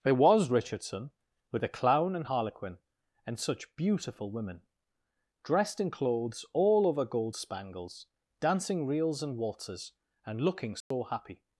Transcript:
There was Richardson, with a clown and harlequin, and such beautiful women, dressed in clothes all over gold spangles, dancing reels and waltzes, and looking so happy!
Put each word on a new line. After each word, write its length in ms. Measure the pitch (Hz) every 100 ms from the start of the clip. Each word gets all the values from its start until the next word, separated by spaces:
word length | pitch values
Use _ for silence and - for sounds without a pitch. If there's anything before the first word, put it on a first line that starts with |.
There 120 | 135
was 340 | 127 151 220 151
Richardson, 640 | 120 - 104 - 98 135 _ _ _ _
with 100 | 117
a 60 | 117
clown 480 | - 123 143 175 180
and 120 |
harlequin, 520 | 143 131 110 - 95 90 _ _ _ _
and 140 | - 117
such 360 | - 127 -
beautiful 560 | - 180 202 - - 101
women, 300 | 113 101 87 _ _ _ _ _ _ _ _
dressed 380 | - 170 208 -
in 80 | 190
clothes 560 | - 131 117 117 117 -
all 340 | 147 196 214 190
over 160 | 147
gold 320 | 120 120 113
spangles, 720 | 110 - 98 98 90 87 - - _ _ _
dancing 440 | 151 190 185 185 135
reels 380 | 151 160 143
and 140 | 151 117
waltzes, 560 | 110 - - 90 - _ _ _ -
and 160 | 110
looking 340 | 160 180 117 101
so 280 | _ 131
happy! 420 | 117 117 - - _